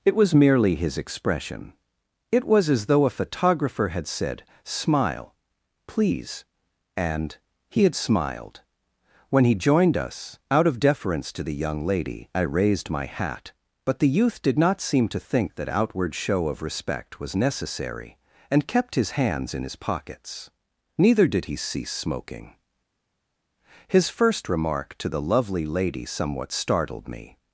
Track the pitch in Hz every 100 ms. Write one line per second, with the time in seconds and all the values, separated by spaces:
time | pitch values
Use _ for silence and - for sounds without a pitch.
0 | 196 196 202 147 143 131 104 78 80 71
1 | - - - 78 - 55 - _ _ _
2 | _ _ _ 240 - 214 160 127 101 147
3 | 135 - 95 - 180 165 143 - 101 87
4 | 76 - 76 62 _ _ - - - 147
5 | 104 60 58 _ _ _ _ _ - -
6 | 208 71 60 - _ _ _ _ _ -
7 | 85 78 78 - _ _ _ 233 190 -
8 | - 101 71 58 53 - _ _ _ _
9 | _ _ _ 135 123 101 143 151 180 98
10 | 62 - - - _ 143 165 120 139 151
11 | 101 80 - - 76 71 78 76 80 95
12 | 71 57 60 92 82 78 104 98 - 76
13 | 67 - 87 60 - _ _ _ - 131
14 | 143 151 240 - 143 127 170 196 - 139
15 | 113 95 - 123 101 - 67 90 110 92
16 | 90 - - 98 78 65 78 - - 67
17 | - - 71 95 127 - 76 - 65 58
18 | 57 _ _ _ _ 147 - 240 247 -
19 | 107 - 123 71 65 69 65 - - 85
20 | - - - - - _ _ _ _ -
21 | 202 214 165 98 76 71 - - 60 -
22 | 82 64 - 60 57 _ _ _ _ _
23 | _ _ _ _ _ _ _ - _ 185
24 | 175 - 233 - - 82 80 71 71 -
25 | 82 73 73 117 104 92 76 87 92 69
26 | 58 - 76 67 65 - - 95 76 57
27 | 57 58 55 _ _